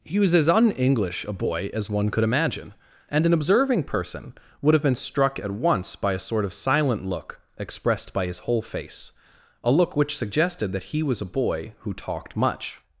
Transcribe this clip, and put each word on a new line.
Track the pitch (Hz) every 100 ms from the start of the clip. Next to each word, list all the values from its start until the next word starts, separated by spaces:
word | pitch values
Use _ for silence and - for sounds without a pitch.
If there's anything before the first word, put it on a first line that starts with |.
He | - 190
was | 196
as | 170 151
un | 190 233
English | - 127 127 92 -
a | -
boy | 95 92 82 98
as | 110 104
one | 104 104
could | 110
imagine, | 110 131 160 - 76 - _ _ _
and | 151
an | 165
observing | 170 147 214 269 226
person | - 98 87 76 - - - -
would | 143
have | 151
been | 143
struck | 127 - - 135 -
at | 101
once | 101 160 117 90
by | - 101
a | 92
sort | - 110
of | 101
silent | - - 147 143 101
look | 92 85 - - _ -
expressed | 101 - 123 110 -
by | 101
his | 92 87
whole | - 117
face, | - 87 71 - - _ _ _ _ _
a | 120
look | 147 175
which | 147 147 -
suggested | 107 147 180 - 101
that | 92
he | - 151
was | 151 120
a |
boy | 90 135 113 82 82 -
who | -
talked | 95 - 82 -
much. | 107 123 - - - _ _